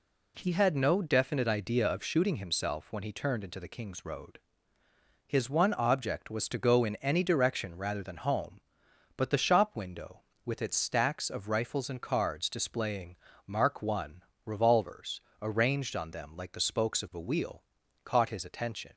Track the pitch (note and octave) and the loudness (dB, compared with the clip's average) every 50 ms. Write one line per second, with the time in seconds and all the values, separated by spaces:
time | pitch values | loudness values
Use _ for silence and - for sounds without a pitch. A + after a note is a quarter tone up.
0 | _ _ _ _ _ _ _ - - F3+ E3 F3+ G#3 F#3+ D#3+ C#3 C3+ C#3 E3+ G3+ | _ _ _ _ _ _ _ -4 -2 -2 2 4 4 4 4 4 4 4 4 2
1 | F#3 - C3+ B2+ C3+ - D3+ C#3 A#2+ A2+ G#2+ G#2 F#2 - A#2+ B2 A2 F2 F2+ F#2+ | 2 4 4 4 4 4 0 0 2 2 0 0 0 0 2 2 2 2 0 -2
2 | - - - D#3 F#3 G#3 D#3 G#2 G2 F2 - - - E2 D2+ D#2+ - - - G#2 | -4 0 2 2 2 2 0 -2 -2 -4 -4 -2 -2 -2 -2 -4 -6 -8 -8 -6
3 | F#2+ G#2 - - - C#3+ B2+ A2+ G2+ F2 - F#2+ F2 F2 - - A2+ G2+ F#2 - | -6 -6 -8 -4 -2 -2 -2 -2 -4 -6 -8 -10 -10 -10 -10 -8 -8 -8 -10 -8
4 | _ E2 D#2 C#2 C#2+ D#2 _ - _ _ _ _ _ _ _ _ _ _ _ _ | _ -8 -6 -6 -8 -14 _ -20 _ _ _ _ _ _ _ _ _ _ _ _
5 | _ _ _ _ _ _ - C3+ B2 B2 C#3 D#3 F3+ G#3 G#3 - A#2+ A#2 C3 C3+ | _ _ _ _ _ _ 0 0 0 2 2 4 4 4 4 2 4 4 2 2
6 | B2 A2 D#2+ - _ - A2 A2 - - - G#2+ - A#2+ A#2+ B2 A#2+ G#2+ G#2 - | 2 -4 -4 -4 _ -6 -6 -4 -4 -2 -4 2 4 6 6 6 4 2 -2 -2
7 | - C3+ D3+ F3 F3+ F3+ F3 C#3 B2+ C3 - - - F#2 E2+ F2 F#2+ G2+ G#2 G2+ | -2 0 2 2 2 2 4 4 4 2 2 -2 -8 -8 -8 -6 -4 -4 -4 -4
8 | F#2 F#2+ E2+ - - C#3 C#3 G#2 D#2+ E2+ F#2+ - _ _ _ _ _ _ _ _ | -6 -8 -10 -4 -2 0 0 0 -2 -6 -14 -20 _ _ _ _ _ _ _ _
9 | _ _ _ - C3 - - C3+ - - F3+ F#3 G#3+ - _ A2+ F#2+ F#2 F2 F2 | _ _ _ -2 0 0 2 0 4 6 6 6 6 4 _ -8 -6 -6 -8 -10
10 | D#2 - - - _ _ _ _ _ A#2+ A2+ - A#2+ G2 - - - - - A#2+ | -10 -12 -14 -20 _ _ _ _ _ -6 -4 -2 -2 -2 -2 -2 -2 0 2 2
11 | A#2+ C#3 D3+ - - - - G#2 G2+ G#2 G#2+ A2 A#2+ - - C#3+ B2+ - C3 B2 | 2 2 0 -4 -6 -6 -6 -6 -2 0 0 0 0 0 -2 -4 -4 -4 -8 -8
12 | - - C3 A#2 G2+ E2+ D#2 D#2 - - - A#2 - - - A2+ A2 G#2+ G#2 G2 | -4 0 0 2 2 0 -2 -4 -6 -6 -4 -4 -6 -4 -2 -2 -2 -2 -2 -6
13 | F2+ F2 F2 _ _ - - - _ - G2 G#2+ A#2+ C#3+ - - G#2+ G#2+ G#2+ G2 | -8 -10 -16 _ _ -20 -20 -20 _ -6 2 2 2 2 2 0 -2 -2 0 -2
14 | D#2+ D2+ D#2+ F2+ _ _ _ _ _ A2 G#2+ G2+ A2+ A#2 A#2+ A2+ F#2+ - - - | -2 -6 -12 -20 _ _ _ _ _ -8 0 4 6 6 6 6 4 0 -12 -14
15 | - - - - _ _ _ _ G#2 A2 G2+ A2 A#2 C3 C#3 C#3+ C3 - - G2 | -12 -12 -12 -12 _ _ _ _ -6 -2 0 2 2 2 2 -2 -4 -4 -4 -6
16 | D#2+ E2 E2 E2 D2+ D2 D#2 E2 F2+ - - F#2 - - - - A2+ A2 - - | -6 -6 -8 -10 -10 -10 -10 -10 -10 -10 -6 -6 -6 -2 0 0 0 2 0 -4
17 | G#2+ - - F2 E2+ G2 D3 F3 A#2 - - - _ _ _ _ _ _ _ _ | -4 -4 -8 -8 -4 -2 -2 -2 -2 -4 -8 -14 _ _ _ _ _ _ _ _
18 | _ - - A#2+ A2+ - A2+ F#2 - F2+ - - A#2+ A#2+ A2 - - - - | _ 2 4 4 4 4 -2 -8 -10 -12 -6 -6 -6 -6 -6 -8 -12 -12 -14